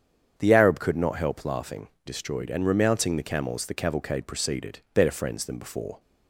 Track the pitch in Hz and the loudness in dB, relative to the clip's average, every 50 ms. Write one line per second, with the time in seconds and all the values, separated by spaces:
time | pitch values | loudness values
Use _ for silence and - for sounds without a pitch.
0 | _ _ _ _ _ _ _ _ - 104 110 110 107 98 82 - - 92 78 82 | _ _ _ _ _ _ _ _ 4 6 8 8 8 8 6 2 -2 -2 0 0
1 | 87 80 - - 85 73 65 - - 73 67 62 62 - 60 50 52 - _ _ | 0 -2 -2 -2 -2 -4 -4 -4 -6 -6 -6 -6 -6 -10 -12 -14 -14 -18 _ _
2 | _ 69 67 - - - 73 62 62 - 62 87 95 95 95 104 107 110 113 110 | _ -12 -12 -10 -6 -6 -6 -6 -6 -4 -4 0 2 2 4 4 4 4 2 2
3 | - 90 85 76 71 - - 76 69 62 60 60 - - - - - 85 78 76 | 0 0 0 -2 -2 -2 -4 -2 -2 -2 -4 -6 -6 -8 -6 -4 -2 -2 -2 -2
4 | - - 73 65 - - - - - - 71 64 55 52 - - _ _ _ 104 | -4 -4 -4 -4 -4 -8 -8 -6 -4 -4 -4 -4 -6 -10 -14 -18 _ _ _ 4
5 | 87 73 - - - 65 57 - - - 65 60 60 - - 64 55 - - - | 4 4 4 -2 -6 -6 -4 -6 -8 -8 -8 -10 -10 -10 -8 -8 -8 -8 -12 -14
6 | _ _ _ _ _ | _ _ _ _ _